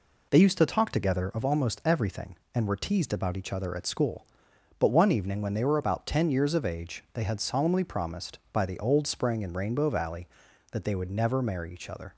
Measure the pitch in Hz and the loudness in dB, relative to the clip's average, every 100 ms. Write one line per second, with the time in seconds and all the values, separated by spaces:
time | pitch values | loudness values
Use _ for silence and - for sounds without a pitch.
0 | _ _ _ 151 190 - 170 - 220 107 | _ _ _ 8 8 6 2 2 0 0
1 | 95 90 92 113 131 151 123 - 156 165 | 0 0 -2 -2 0 0 0 0 0 0
2 | 101 - 85 - _ 123 104 101 - 202 | 0 -4 -12 -14 _ -2 0 -2 0 -2
3 | 147 98 92 92 - 95 92 90 - - | 0 -2 -2 -4 -6 -4 -4 -6 -8 -2
4 | 139 - _ _ _ _ _ _ 113 131 | -2 -2 _ _ _ _ _ _ 4 6
5 | 202 120 92 101 101 104 127 151 120 87 | 4 2 0 -2 -2 0 0 0 0 -2
6 | - 151 165 131 143 160 110 82 85 - | 0 0 2 2 2 0 -2 -4 -8 -14
7 | _ - 101 107 - 131 160 185 180 101 | _ -6 -4 -4 -2 0 0 0 -2 -4
8 | 82 85 - - _ 110 95 92 110 147 | -4 -6 -12 -16 _ -2 -2 -2 2 2
9 | 143 - 123 113 95 87 101 123 151 101 | 0 -2 -2 0 -4 -4 -2 0 0 0
10 | 82 85 87 - - _ _ 107 107 98 | -4 -6 -12 -20 -20 _ _ -6 -2 -2
11 | 90 101 113 131 123 90 85 87 - 92 | -2 0 0 0 -2 -4 -6 -10 -12 -12
12 | 80 | -12